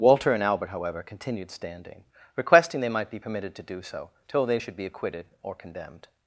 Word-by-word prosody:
Walter 135 +2 +7
and 105 - -1
Albert, 100 -1 +1
however, 85 0 -6
continued 105 -3 -9
standing, 85 -2 -13 0.3
requesting 170 -4 +7
they 120 - 0
might 110 -2 -3
be 110 - -10
permitted 100 -4 -8
to - - -12
do 90 -1 -11
so, - - -11 0.2
till 140 -2 +2
they 120 -1 +1
should 115 - -6
be 95 -2 -7
acquitted 85 -2 -8 0.2
or - - -9
condemned. - - -15
105 Hz, 200 wpm, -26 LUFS, 90-120 Hz, 0.3 s, Walter